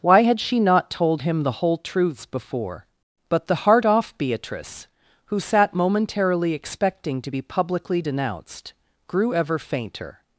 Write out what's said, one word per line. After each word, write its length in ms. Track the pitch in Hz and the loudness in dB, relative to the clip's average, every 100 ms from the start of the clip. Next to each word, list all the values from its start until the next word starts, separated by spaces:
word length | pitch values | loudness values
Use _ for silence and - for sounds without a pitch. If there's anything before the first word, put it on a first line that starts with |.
Why 220 | 175 190 | 6 6
had 160 | 233 226 | 6 0
she 200 | - 247 | 0 2
not 300 | 202 180 - | 4 4 2
told 340 | - 165 160 | -2 0 0
him 220 | 139 160 | 0 0
the 160 | 139 - | -2 0
whole 180 | 170 165 | -2 -2
truths 480 | - 190 180 135 | -2 -2 -2 -4
before? 600 | - 127 - 127 101 87 _ _ _ _ _ | -10 -10 -6 -6 -6 -8 _ _ _ _ _
But 180 | 165 - | -4 0
the 80 | 175 - | 0 4
heart 180 | 233 | 4
off 320 | 220 214 - _ | 6 2 0 _
Beatrice, 680 | 135 113 - 87 - - - _ _ _ | -4 -4 -6 -10 -10 -18 -20 _ _ _
who 140 | _ 208 | _ -6
sat 360 | - 214 202 | 0 2 4
momentarily 800 | 180 180 208 220 208 190 175 170 | 2 2 2 -2 0 0 2 0
expecting 680 | 151 - - 196 - 156 131 | -4 -8 -2 -2 -2 -6 -6
to 100 | 127 | -6
be 140 | 131 | -8
publicly 600 | - - 175 180 - 175 | -4 -4 -2 -4 -2 -4
denounced, 720 | 156 135 131 87 - - - _ _ _ - | -2 -4 -4 -6 -12 -18 -20 _ _ _ -6
grew 260 | 180 233 | -2 0
ever 240 | 170 156 156 | -2 -2 -4
fainter. 680 | - 135 107 - 78 - _ | -4 -6 -6 -10 -14 -14 _